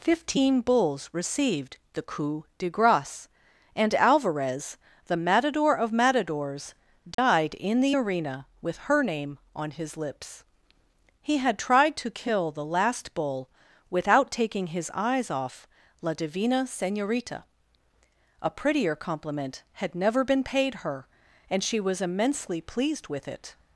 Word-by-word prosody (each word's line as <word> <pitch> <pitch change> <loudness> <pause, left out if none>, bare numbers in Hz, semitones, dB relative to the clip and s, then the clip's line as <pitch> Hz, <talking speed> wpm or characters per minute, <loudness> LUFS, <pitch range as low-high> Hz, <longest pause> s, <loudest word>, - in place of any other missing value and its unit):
Fifteen 275 -6 +3
bulls 220 - +2
received 175 - -1 0.2
the 155 - -5
coup 155 0 -5
de 180 -2 -4
grace, 230 +4 +3 0.5
and 215 0 +2
Alvarez, 150 - +3 0.3
the 175 - 0
matador 290 - +4
of 230 0 -1
matadors, 170 - +1 0.4
died 225 -11 +3
in 220 +7 0
the 275 +1 +4
arena 165 - -2
with 170 -1 -5
her 290 0 +2
name 145 - -4 0.2
on 150 0 -6
his 155 0 -9
lips. 150 -4 -9 0.8
He 300 0 +1
had 245 -6 +1
tried 280 +4 +5
to 235 - -5
kill 200 -8 -1
the 150 -1 -8
last 190 +10 0
bull 135 -5 -4 0.4
without 205 +9 +5
taking 220 -6 -2
his 170 -1 -5
eyes 250 0 -1
off 130 -2 -5 0.4
la 165 -1 -1
divina 205 +12 -1
senorita. 210 +1 -3 1.0
A - - 0
prettier 275 - +1
compliment 150 -5 -6
had 185 -2 -6
never 220 +9 +2
been 270 0 +2
paid 270 -7 0
her, 135 -2 -6 0.4
and 190 +1 0
she 225 -3 +1
was 190 -1 -2
immensely 190 - -1
pleased 270 - -3
with 140 -2 -7
it. - - -12
190 Hz, 135 wpm, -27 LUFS, 155-250 Hz, 1.0 s, tried